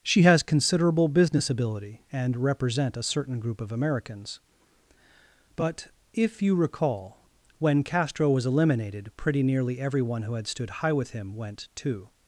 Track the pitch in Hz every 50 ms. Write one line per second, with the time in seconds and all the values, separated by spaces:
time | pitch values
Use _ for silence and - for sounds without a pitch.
0 | _ - - 208 170 175 170 156 - - 156 147 - - 185 170 170 175 160 165
1 | 165 156 143 175 180 160 - 143 - - 131 113 123 113 107 104 101 104 110 -
2 | _ _ - 135 127 127 123 120 127 139 139 - 135 123 113 139 143 123 - 120
3 | - - - 151 135 131 127 117 107 117 110 104 113 101 113 117 139 156 143 117
4 | - - 110 101 101 - - - _ _ _ _ _ _ _ _ _ _ _ _
5 | _ _ _ _ _ _ _ _ _ _ _ - 165 165 160 - - - _ _
6 | _ _ _ 233 226 220 - - 202 196 196 175 170 143 - - 165 143 113 98
7 | 95 98 - _ _ _ _ _ _ _ _ _ 156 156 143 143 139 - - 175
8 | 165 143 - - 156 143 135 131 117 131 127 151 165 160 135 113 110 101 101 104
9 | 101 107 _ - - 156 139 143 131 131 131 131 127 123 123 127 135 139 135 139
10 | 127 117 120 113 107 107 120 113 107 - - - 123 101 - - - 160 156 143
11 | 120 - - 113 101 95 101 113 113 104 101 - - _ _ - - 143 120 98
12 | 92 104 _ _ _